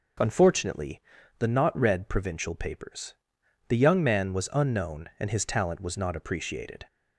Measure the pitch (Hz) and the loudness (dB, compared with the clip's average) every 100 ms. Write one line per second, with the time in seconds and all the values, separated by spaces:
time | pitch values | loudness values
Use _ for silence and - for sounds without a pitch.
0 | _ - 113 - 185 - 98 - 71 - | _ -2 -2 6 6 6 -4 -6 -8 -10
1 | _ - _ _ 113 127 160 - 120 90 | _ -20 _ _ 0 2 2 4 2 2
2 | 98 104 92 82 - 85 - - - - | 0 -2 -2 -6 -8 -6 -8 -8 -14 -14
3 | - _ _ _ _ _ _ 120 143 185 | -16 _ _ _ _ _ _ 4 4 6
4 | 147 104 95 92 - 143 143 113 85 76 | 4 2 2 -2 -2 0 0 0 -2 -8
5 | 82 _ 101 110 - 117 90 85 90 98 | -14 _ -4 -2 -2 -2 -2 -4 -6 -4
6 | 92 82 - 85 - 65 - - - _ | -4 -4 -6 -6 -6 -8 -10 -14 -18 _
7 | _ | _